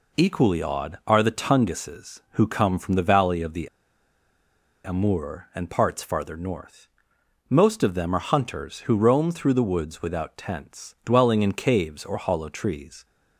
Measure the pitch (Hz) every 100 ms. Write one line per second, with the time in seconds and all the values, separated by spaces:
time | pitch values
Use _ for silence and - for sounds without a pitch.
0 | _ - 185 - 117 82 80 71 73 80
1 | - 110 110 110 - 135 117 - - -
2 | - - _ - 110 - 104 90 - 95
3 | 87 98 92 87 80 82 76 _ _ _
4 | _ _ _ _ _ _ _ _ - 92
5 | 104 90 73 80 - 90 85 - 101 -
6 | - 80 73 80 90 82 - - _ _
7 | _ _ _ _ _ 135 214 220 110 90
8 | 87 90 - 147 123 73 69 - - 110
9 | 113 135 165 170 139 127 110 90 80 -
10 | 85 82 76 - - 82 71 - - _
11 | - 123 123 110 101 98 - 117 78 73
12 | - 101 - 85 78 - 110 76 69 -
13 | _ _ _